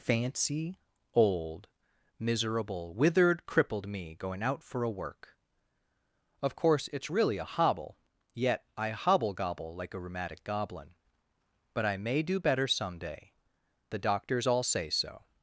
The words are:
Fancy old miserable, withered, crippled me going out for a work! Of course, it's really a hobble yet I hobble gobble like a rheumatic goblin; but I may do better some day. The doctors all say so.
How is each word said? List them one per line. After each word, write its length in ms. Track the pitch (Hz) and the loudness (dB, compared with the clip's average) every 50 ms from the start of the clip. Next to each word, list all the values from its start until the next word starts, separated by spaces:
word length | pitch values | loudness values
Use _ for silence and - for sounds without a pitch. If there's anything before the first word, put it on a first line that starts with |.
Fancy 760 | _ - 120 113 120 131 - - - - 143 156 160 170 185 _ _ _ _ _ _ _ _ | _ 2 0 2 0 -2 -2 -2 -2 -2 -2 -2 -4 -6 -8 _ _ _ _ _ _ _ _
old 540 | 120 110 101 95 85 82 80 80 90 - _ _ _ _ _ _ _ _ _ _ | 6 6 6 6 0 -2 -6 -8 -10 -14 _ _ _ _ _ _ _ _ _ _
miserable, 800 | _ 110 117 117 110 113 110 113 113 107 101 98 90 85 85 85 | _ -2 -2 0 0 0 0 0 -2 -2 -2 -4 -6 -6 -8 0
withered, 500 | 104 135 170 165 185 180 175 170 170 _ | 2 2 4 6 6 6 6 4 0 _
crippled 420 | - - 165 151 - 113 104 - | 2 2 2 4 4 -2 -6 -4
me 280 | 101 101 98 87 80 80 | -4 -6 -6 -6 -8 -10
going 260 | - - 95 95 98 | -6 -6 -6 -4 -2
out 220 | 107 123 139 160 - | -2 -2 -2 -4 -8
for 180 | - - 127 | -8 -4 -2
a 80 | 120 117 | -2 -2
work! 480 | 104 95 85 73 - _ - - _ _ _ _ _ _ _ _ _ _ _ _ _ _ _ _ _ _ _ _ _ _ | -2 -4 -6 -8 -8 _ -20 -20 _ _ _ _ _ _ _ _ _ _ _ _ _ _ _ _ _ _ _ _ _ _
Of 140 | - 135 - | -4 -4 -2
course, 340 | - - 165 156 143 - - | 2 4 4 4 4 0 -6
it's 200 | - 143 - - | -8 -8 -6 -4
really 280 | 156 214 220 143 104 | 0 0 2 2 0
a 60 | 90 80 | -2 -4
hobble 540 | - - - 170 143 104 87 73 78 - _ _ _ _ _ _ _ _ | -6 0 2 2 2 2 0 -4 -12 -14 _ _ _ _ _ _ _ _
yet 300 | 120 123 123 113 - _ _ _ | -2 0 0 0 0 _ _ _
I 140 | - 110 110 | -4 -4 -4
hobble 420 | 110 - - 180 196 165 117 104 95 | -4 0 4 4 4 4 4 0 0
gobble 420 | - 98 87 87 - 80 80 85 | -2 -4 -4 -4 -6 -8 -10 -8
like 180 | 90 90 90 - | -8 -8 -8 -8
a 60 | 95 | -10
rheumatic 460 | 90 90 90 90 90 82 80 - _ | -8 -6 -6 -6 -6 -6 -8 -10 _
goblin; 500 | - 104 104 107 92 92 82 73 82 - _ _ _ _ _ _ _ _ _ _ _ _ _ _ _ _ | -4 -4 -4 -4 -4 -8 -12 -14 -16 -20 _ _ _ _ _ _ _ _ _ _ _ _ _ _ _ _
but 120 | 120 107 | 0 0
I 120 | 104 98 | 0 0
may 260 | 95 104 113 131 151 160 | -2 -2 0 0 0 2
do 160 | 156 190 196 | 0 -2 2
better 300 | - 156 135 131 135 127 | 2 2 2 2 2 0
some 280 | - - 110 92 87 | 0 -2 -2 -6 -6
day. 360 | 82 87 82 76 71 - - _ _ _ _ _ _ _ _ _ _ _ _ | -8 -8 -8 -8 -10 -14 -20 _ _ _ _ _ _ _ _ _ _ _ _
The 100 | - 104 | -8 -2
doctors 480 | 95 107 101 98 _ - 131 123 117 | 0 0 0 0 _ 0 0 2 2
all 160 | 127 120 123 127 | 2 2 2 2
say 260 | - - 98 82 76 | 0 -2 -2 -2 -2
so. 360 | - - - - - - - _ _ _ | -4 -4 -4 -6 -10 -16 -20 _ _ _